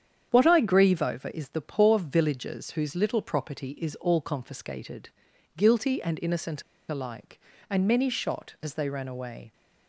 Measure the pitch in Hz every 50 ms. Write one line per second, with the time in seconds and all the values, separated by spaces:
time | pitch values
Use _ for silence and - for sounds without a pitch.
0 | _ _ _ _ _ _ - 247 254 320 349 330 240 185 180 190 196 190 185 156
1 | 151 127 - 139 - - - 165 143 - - 160 - - - - 208 214 220 214
2 | 175 143 127 165 156 151 143 127 - - - 120 - - - 160 151 143 - 175
3 | 196 - - 226 - - - 143 - - 139 - 143 127 143 - 165 151 151 -
4 | - 180 175 160 - - 151 131 127 - - - - - 135 127 110 - 139 113
5 | - - _ _ _ _ _ _ _ _ _ 156 196 220 240 226 - 269 262 -
6 | - 165 160 - - 170 170 165 - 170 156 139 - _ _ _ _ - 156 139
7 | 131 123 117 113 - _ - _ _ - _ - - _ 202 185 190 202 240 247
8 | 269 262 - - - 165 127 - - - - _ - 151 - - 147 143 139 139
9 | 131 131 127 127 127 123 117 120 117 110 _ _ _ _ _ _ _